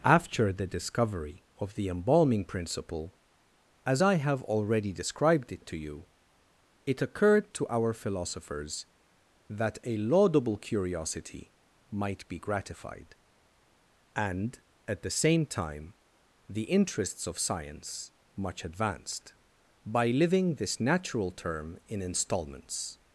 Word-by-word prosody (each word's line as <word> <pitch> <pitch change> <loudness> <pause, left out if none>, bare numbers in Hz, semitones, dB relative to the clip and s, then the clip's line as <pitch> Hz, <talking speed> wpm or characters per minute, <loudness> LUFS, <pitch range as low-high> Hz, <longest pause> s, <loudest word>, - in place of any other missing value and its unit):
After 130 - +6
the 95 +1 -4
discovery 90 -2 -2 0.2
of 100 0 -6
the 100 -2 -2
embalming 110 - +5
principle, 85 -1 -6 0.7
as 130 +6 +4
I 195 +1 +7
have 145 -4 +1
already 105 -2 +1
described 145 - +3
it 95 - -11
to 85 - -7
you, 75 -2 -10 0.8
it 135 -1 -1
occurred 210 0 +5
to - - -1
our 115 -1 +1
philosophers 90 -7 -5 0.6
that 110 0 -2
a 115 -4 -2
laudable 150 - +5
curiosity 90 -7 -4 0.4
might 100 -2 -4
be - - -8
gratified, - - -7 1.0
and, 105 +4 -2 0.3
at - - -4
the - - -5
same 160 -2 +5
time, 75 -5 -6 0.5
the 110 +3 -4
interests 180 - +2
of - - -6
science - - -3 0.2
much 95 -2 -6
advanced, 95 +3 -4 0.5
by 120 +2 +2
living 175 +4 +4
this 105 -2 -2
natural 120 - +1
term 85 -2 -7
in 105 -4 -5
installments. 85 -5 -3
105 Hz, 115 wpm, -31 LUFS, 90-130 Hz, 1.0 s, I